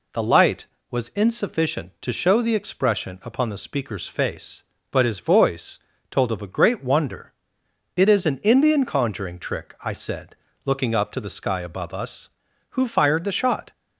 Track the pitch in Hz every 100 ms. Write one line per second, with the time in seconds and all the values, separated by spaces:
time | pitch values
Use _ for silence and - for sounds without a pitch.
0 | _ - 107 151 175 98 - _ _ 123
1 | 117 - 226 220 202 - 160 - 90 _
2 | - - 180 220 233 214 - - 127 101
3 | 95 92 120 - 120 101 - 143 135 98
4 | - - 127 76 - - _ _ _ 135
5 | 120 101 - 202 147 85 - - _ _
6 | _ - 123 110 101 - 185 226 131 147
7 | 143 98 - _ _ _ _ _ _ -
8 | 196 202 170 135 202 254 302 302 262 143
9 | 117 101 92 87 - 90 - - 117 104
10 | - 85 85 - _ _ - 135 120 110
11 | 104 - 104 - 117 92 87 90 87 95
12 | 113 - - _ _ _ _ - 254 -
13 | 147 160 185 - 254 208 - _ _